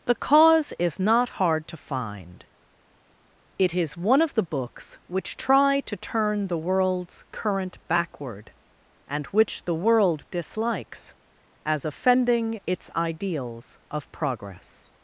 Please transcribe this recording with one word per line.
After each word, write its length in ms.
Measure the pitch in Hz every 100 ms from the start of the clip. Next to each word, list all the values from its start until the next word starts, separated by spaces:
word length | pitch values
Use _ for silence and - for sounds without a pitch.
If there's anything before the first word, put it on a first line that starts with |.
The 100 | -
cause 580 | 240 - 302 320 320 294 -
is 200 | 175 -
not 300 | 190 233 247
hard 400 | - 180 160 156
to 80 | 160
find: 680 | - 131 110 104 85 90 - _ _ _ _ _ _ _ _ _ _ -
it 160 | 185
is 240 | 180 165 170
one 240 | 185 269
of 120 | 311
the 80 | -
books 540 | 185 147 123 - - - -
which 280 | 180 - -
try 460 | - 269 277 277
to 140 | - 196
turn 500 | - 226 214 208 190
the 100 | 170
world's 680 | 165 190 185 185 180 - -
current 460 | - 214 196 185 - _
backward, 640 | 175 170 - 135 104 113 _ _ _ _ _ -
and 200 | 147 139
which 380 | 208 220 - -
the 80 |
world 520 | 165 202 226 190 156 -
dislikes 880 | 175 - - 226 180 113 - - - _ _ _ _ 151
as 180 | 151
offending 760 | 151 - 254 254 247 240 226 226 -
its 240 | 180 - 165
ideals 840 | 170 165 196 160 123 117 - - _
of 180 | 147 -
progress. 800 | - 147 120 101 92 - - - _